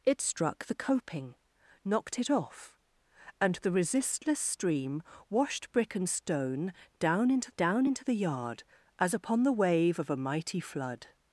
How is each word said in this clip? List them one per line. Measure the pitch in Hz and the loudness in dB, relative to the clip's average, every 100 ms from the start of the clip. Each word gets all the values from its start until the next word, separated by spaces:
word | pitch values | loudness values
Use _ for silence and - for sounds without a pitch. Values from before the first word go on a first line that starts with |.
It | - 277 | 2 2
struck | - - 156 - | -2 -2 -4 -4
the | - | -8
coping, | - - 269 - 160 127 - _ _ _ - | -6 0 0 -2 -10 -10 -16 _ _ _ -10
knocked | 196 214 - - | -2 -2 -2 -4
it | 247 | 0
off, | 277 139 - - _ _ _ _ _ - _ | 0 0 -12 -20 _ _ _ _ _ -20 _
and | 196 | 0
the | 175 196 | 2 0
resistless | 185 175 269 254 - 311 294 | 0 2 0 0 -2 -2 -2
stream | - - 185 147 135 147 - - - | -2 -2 0 0 -2 -6 -8 -20 -2
washed | 214 277 - - | 0 0 -4 -2
brick | 247 220 | -2 -2
and | 202 180 | -2 -2
stone | - - 151 131 131 185 - - _ | -2 -2 -2 0 -2 -6 -8 -20 _
down | 165 180 247 | 2 4 4
into | 262 - - | 2 -2 0
down | 175 220 | 0 2
into | 269 262 | 2 0
the | - | -2
yard | 220 185 131 120 113 - _ _ - | 0 0 -2 -6 -8 -14 _ _ -2
as | 180 | -2
upon | 185 - 226 | -2 0 2
the | 262 | 2
wave | 226 185 170 170 170 | 4 4 6 4 2
of | 151 | -2
a | 135 | -2
mighty | 135 151 - 185 | 0 -2 -2 -6
flood. | - 147 127 120 - _ _ | -6 -6 -6 -8 -14 _ _